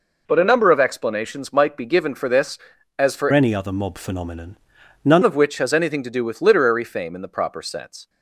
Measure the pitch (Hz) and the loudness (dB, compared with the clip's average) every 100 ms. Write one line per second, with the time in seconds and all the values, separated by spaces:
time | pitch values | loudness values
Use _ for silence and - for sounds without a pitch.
0 | _ _ - 160 190 247 202 147 131 - | _ _ 0 2 4 4 6 4 2 0
1 | 120 107 113 143 127 139 147 147 120 170 | -6 -4 -8 -12 -2 0 0 -2 -2 0
2 | 151 123 131 127 156 - - _ _ - | 0 -6 0 0 0 -12 -20 _ _ -2
3 | 139 - 143 143 123 104 98 95 98 90 | -2 0 0 2 2 0 -4 -6 -6 -8
4 | - 92 87 85 87 104 _ _ - _ | -10 -8 -8 -12 -16 -20 _ _ -20 _
5 | 139 165 208 143 147 - 127 151 170 147 | 2 4 4 2 0 0 -2 0 -2 -4
6 | 123 123 113 110 185 202 123 117 117 107 | -6 -4 -6 0 2 4 4 0 -4 -8
7 | 85 90 92 - 82 82 - 80 60 - | -8 -10 -10 -6 -6 -6 -12 -12 -14 -20
8 | - _ | -20 _